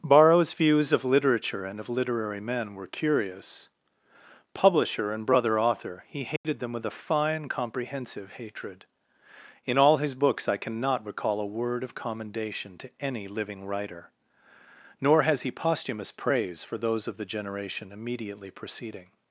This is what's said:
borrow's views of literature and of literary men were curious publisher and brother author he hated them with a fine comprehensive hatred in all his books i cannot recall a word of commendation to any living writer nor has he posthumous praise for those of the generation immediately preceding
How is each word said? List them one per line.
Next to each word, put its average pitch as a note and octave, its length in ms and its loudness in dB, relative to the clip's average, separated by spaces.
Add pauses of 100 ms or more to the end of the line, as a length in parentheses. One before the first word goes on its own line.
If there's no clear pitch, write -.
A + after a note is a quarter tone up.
borrow's D#3+ 480 8
views D3+ 400 4
of C3 140 2
literature B2+ 580 2
and G2 160 -6
of G#2 80 -10
literary A#2 540 -2
men A2+ 320 -4
were F#2+ 140 -10
curious G#2+ 800 -4 (840)
publisher B2+ 580 4
and A2 140 -4
brother A#2 320 4
author G#2 480 -2
he C#3+ 160 -8
hated D3+ 340 -4
them A#2+ 160 -8
with A#2 140 -6
a - 100 -6
fine D#3 500 -2
comprehensive A#2+ 880 -6
hatred G2+ 520 -12 (800)
in B2+ 140 0
all C#3+ 200 8
his C#3 180 -2
books C3 320 2
i G#2 100 0
cannot A#2 480 -4
recall G#2+ 340 -2
a G#2 60 -2
word A#2+ 380 -4
of B2+ 100 -10
commendation A2 840 -8
to B2+ 100 -12 (100)
any B2 280 -4
living G2+ 360 -6
writer G2 460 -6 (920)
nor D3 220 6
has C#3+ 220 2
he B2+ 80 -2
posthumous B2 600 -4
praise G#2 520 -2
for A2+ 160 -6
those A2+ 280 -2
of G#2 100 -8
the G#2+ 80 -6
generation G2+ 680 -6
immediately G#2 580 -8
preceding G2+ 640 -10 (200)